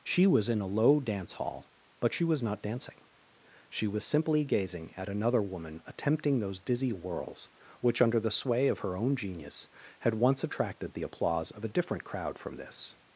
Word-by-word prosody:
"She 180 - +4
was 120 - +5
in 110 -3 +2
a 95 - -3
low 110 +9 +5
dance 105 - -3
hall, - - -6 0.3
but - - +2
she - - 0
was 160 -4 +2
not 105 -3 -3
dancing. 110 +4 -4 0.7
She 110 - -1
was 105 +1 0
simply 150 0 +4
gazing 90 - -2
at 95 - -6
another 110 +3 +2
woman 80 -4 -8
attempting 145 -2 +1
those 95 -3 -4
dizzy 125 +6 0
whirls 95 -7 -6 0.3
which, 120 0 +3
under 115 -1 +5
the 110 0 -1
sway 125 +4 +4
of - - +1
her 90 -1 -3
own 125 +7 +2
genius, 90 - -4 0.3
had 115 - +1
once 130 +4 +3
attracted - - -3
the - - -4
applause 85 -1 -1
of 105 - -15
a 110 - -3
different - - -1
crowd - - -6
from - - -9
this. - - 0
110 Hz, 190 wpm, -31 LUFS, 95-130 Hz, 0.7 s, was